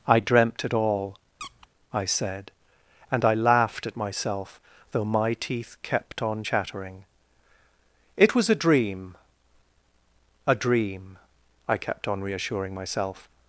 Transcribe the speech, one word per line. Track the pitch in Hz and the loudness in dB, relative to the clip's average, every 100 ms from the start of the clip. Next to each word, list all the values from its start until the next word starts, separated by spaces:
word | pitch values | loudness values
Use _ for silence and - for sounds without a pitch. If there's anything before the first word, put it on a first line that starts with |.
| - | 4
I | 117 | 4
dreamt | 104 120 117 - | 6 6 4 0
it | 117 | -2
all, | 117 110 101 98 101 _ _ - _ - _ _ | 0 0 0 -4 -10 _ _ -18 _ -20 _ _
I | 113 | -6
said, | 101 - 101 95 101 _ _ _ _ _ - | -4 -4 -4 -6 -12 _ _ _ _ _ -4
and | 127 | 2
I | 117 | 2
laughed | 110 117 120 113 - 110 | 4 6 6 4 -2 -10
at | 113 | -6
myself, | 104 - 117 98 95 - _ - _ | -6 -4 -4 -4 -6 -16 _ -20 _
though | 117 | -4
my | 104 110 113 | 0 2 2
teeth | 117 - 120 117 - | -2 -4 -6 -8 -16
kept | - 123 - - | -4 -4 -4 -6
on | 110 107 | -4 -4
chattering. | 107 110 95 101 95 95 98 _ _ _ _ _ _ _ _ _ _ - | -2 -2 -2 -10 -12 -14 -20 _ _ _ _ _ _ _ _ _ _ 4
It | 214 | 4
was | 247 220 | 4 2
a | |
dream, | 202 165 143 107 95 92 90 _ _ _ _ _ _ _ _ _ _ _ _ - | 2 4 2 2 -6 -14 -18 _ _ _ _ _ _ _ _ _ _ _ _ -2
a | |
dream, | 120 123 120 104 95 95 92 _ _ _ _ - | 0 2 2 0 -6 -16 -20 _ _ _ _ -4
I | 107 | -2
kept | - - - | -2 -6 -4
on | 98 | -4
reassuring | 98 95 - 104 95 | -4 -6 -6 -6 -6
myself. | 95 92 - 95 - - _ | -8 -6 -4 -6 -8 -20 _